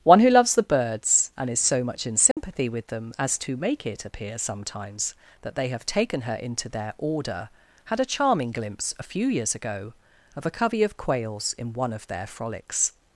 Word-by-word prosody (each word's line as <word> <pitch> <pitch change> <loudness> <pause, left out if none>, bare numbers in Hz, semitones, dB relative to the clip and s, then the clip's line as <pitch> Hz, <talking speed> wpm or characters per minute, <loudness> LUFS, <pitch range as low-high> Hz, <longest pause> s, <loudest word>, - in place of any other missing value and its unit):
One 175 +5 +11
who 255 +2 +8
loves 245 -1 +8
the 230 - +5
birds 120 - +4
and 135 - -4
is 120 -1 0
so 125 - +4
much 120 +1 -5
in 110 -2 -6
sympathy 185 - +5
with 115 -1 -7
them 115 0 -8
as 135 -1 +2
to 135 - -5
make 270 - -3
it - - -6
appear 105 +2 -10
sometimes 100 0 -4 0.3
that - - -10
they 135 -1 -1
have 120 -3 -7
taken 215 - 0
her 115 -2 -5
into 120 +1 -5
their 105 -1 -7
"order," 145 -8 -5 0.3
had 225 +2 -3
a 260 0 0
charming 255 - +2
glimpse, 105 -3 -4
a - - -10
few 210 +8 -3
years 115 - +1
ago, 105 +2 -8 0.4
of 145 - -10
a 165 - -2
covey 230 +3 0
of 210 -1 +1
quails 110 -4 -2
in 120 -2 -9
one 125 -1 -3
of 105 -1 -11
their - - -7
frolics. - - -1
125 Hz, 205 wpm, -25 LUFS, -, 0.4 s, One